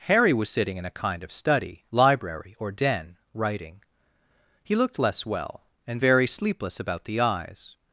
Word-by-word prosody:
Harry 225 +6 +6
was 110 -3 +1
sitting 95 -3 0
in 90 - -9
a 90 - -10
kind - - -3
of - - -15
study, - - 0
library, 115 - +3
or 110 -4 -6
den, 100 -7 -1 0.2
writing; 105 -5 -5 0.8
he 210 - -1
looked 255 +2 0
less - - 0
well, - - -7 0.2
and 120 +1 -7
very 130 -1 +6
sleepless 130 - -2
about 90 -4 -5
the 110 +2 -4
eyes. 105 -9 -2
110 Hz, 165 wpm, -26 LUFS, 95-130 Hz, 0.8 s, Harry